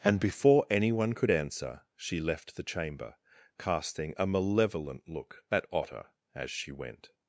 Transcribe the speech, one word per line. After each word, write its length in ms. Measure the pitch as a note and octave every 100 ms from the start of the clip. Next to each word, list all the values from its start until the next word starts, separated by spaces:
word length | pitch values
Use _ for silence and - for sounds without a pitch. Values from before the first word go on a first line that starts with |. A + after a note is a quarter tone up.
And 160 | G#2 G2+
before 460 | G2+ - C#3 C#3+ -
anyone 440 | G2+ A2 A2+ A2
could 180 | A#2 A2+
answer 520 | E2 D2 - C2 B1 _ _
she 240 | - E2+
left 360 | D#2+ D#2+ - -
the 60 |
chamber, 540 | - F2+ D#2+ C#2+ A1+ - _ - _ -
casting 560 | G2 E2 - - D#2 -
a 100 | F#2+
malevolent 840 | F#2+ F#2+ G#2+ A2 F2 D2 C2+ -
look 360 | D#2 - - _
at 160 | G2+ -
Otter 360 | E2+ - G#1+ - _ _
as 180 | C2+ C2
she 200 | - -
went. 400 | C#2 B1+ G#1+ - _